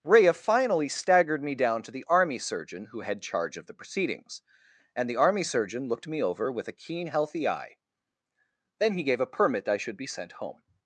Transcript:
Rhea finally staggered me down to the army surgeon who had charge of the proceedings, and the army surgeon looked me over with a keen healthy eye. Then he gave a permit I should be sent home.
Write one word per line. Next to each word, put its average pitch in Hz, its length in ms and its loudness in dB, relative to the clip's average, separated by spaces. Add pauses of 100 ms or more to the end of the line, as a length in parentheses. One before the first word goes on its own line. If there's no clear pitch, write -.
Rhea 180 300 8
finally 214 560 2
staggered 156 540 2
me 143 100 -4
down 117 300 0
to 117 80 -16
the 127 160 -12
army 170 320 2
surgeon 92 460 -8
who 95 160 -10
had 104 200 -4
charge 85 340 -4
of 82 120 -12
the - 60 -18
proceedings, - 680 -6 (540)
and 123 120 -2
the 120 80 -4
army 175 280 2
surgeon 120 440 -4
looked 117 200 -4
me 156 160 -4
over 98 280 -2
with 113 160 -6
a - 160 -14
keen 170 240 -8
healthy 151 400 -2
eye. 82 300 -4 (1000)
Then 208 180 2
he 175 60 -4
gave 127 180 2
a 127 60 2
permit 131 400 0
I 104 100 2
should 104 200 -8
be 131 100 -10
sent - 260 -12
home. - 300 -12 (220)